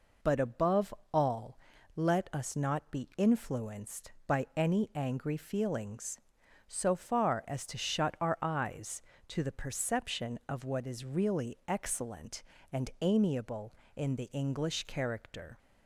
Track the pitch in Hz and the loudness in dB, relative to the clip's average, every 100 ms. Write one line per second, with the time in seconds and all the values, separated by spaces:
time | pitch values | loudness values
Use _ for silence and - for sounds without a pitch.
0 | _ _ 156 143 123 - 170 196 202 - | _ _ 0 2 0 2 4 4 2 -8
1 | _ 160 139 113 113 - - - - - | _ 2 4 2 -6 -16 -20 -20 -12 0
2 | 160 175 - 147 135 147 139 151 - 143 | 4 4 2 -6 -4 0 0 0 -2 -6
3 | 123 - 208 233 - 127 110 104 104 - | -6 4 6 6 2 -4 -4 -8 -10 -12
4 | - - - 139 - - 165 190 214 151 | -14 -16 0 0 0 2 4 4 2 0
5 | 135 127 151 151 - 202 214 131 104 107 | -2 -2 -2 -4 -4 -2 0 -2 -4 -8
6 | - - _ _ _ - _ - 190 180 | -10 -10 _ _ _ -20 _ 0 2 2
7 | - 240 202 117 - 139 - - - - | 0 2 4 2 -2 -6 -6 -6 -4 0
8 | 151 - 165 - 165 151 120 - 107 - | 0 2 0 0 0 0 -2 -4 -10 -10
9 | - - - - 135 - 139 - - 240 | -12 -20 -6 -2 -2 -4 -6 -4 0 0
10 | - - 120 120 - 135 131 131 127 120 | 0 -6 -4 -6 -6 -6 -2 -2 -2 -8
11 | 131 151 208 180 120 - - 196 - - | -2 2 2 2 -2 -6 -4 -4 -2 -4
12 | 120 90 78 - - - - 131 127 - | -4 -8 -10 -12 -14 -20 -6 -2 -2 0
13 | 170 220 196 131 110 110 107 - - - | 4 6 4 2 -2 -8 -8 -16 -16 -4
14 | 139 127 123 143 139 135 160 - - - | 0 0 -2 -2 -2 0 -2 -2 -6 -2
15 | 127 113 - - 85 - _ _ | -2 -2 -8 -14 -14 -16 _ _